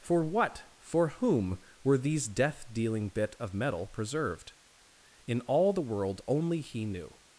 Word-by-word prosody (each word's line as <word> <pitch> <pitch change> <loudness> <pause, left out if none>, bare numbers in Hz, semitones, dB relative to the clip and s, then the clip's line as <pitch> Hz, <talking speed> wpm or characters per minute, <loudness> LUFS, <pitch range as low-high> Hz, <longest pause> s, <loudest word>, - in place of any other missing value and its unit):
For 170 -1 +3
what, 210 +9 +1
for 165 0 +2
whom 105 - +1 0.2
were 135 +1 +6
these 145 0 0
death 130 +7 0
dealing 110 -2 -1
bit 105 +3 -2
of 115 -5 -7
metal 100 -1 -1
preserved? 110 - -4 0.7
In 120 +1 0
all 180 +11 +5
the 185 - 0
world 100 - -3
only 160 +4 +1
he 115 -5 -6
knew. 95 -4 -8
125 Hz, 155 wpm, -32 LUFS, 105-155 Hz, 0.7 s, were